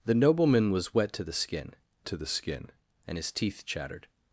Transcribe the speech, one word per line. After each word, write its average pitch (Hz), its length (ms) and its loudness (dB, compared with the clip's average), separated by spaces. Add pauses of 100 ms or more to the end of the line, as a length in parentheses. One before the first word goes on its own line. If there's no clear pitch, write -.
The 117 100 2
nobleman 135 560 4
was 92 220 0
wet 107 200 2
to 101 100 -8
the 80 100 -8
skin - 420 -6 (300)
to 92 100 -6
the 76 100 -8
skin, - 440 -6 (340)
and 85 100 -6
his 82 140 -6
teeth - 340 -4
chattered. - 440 -10 (240)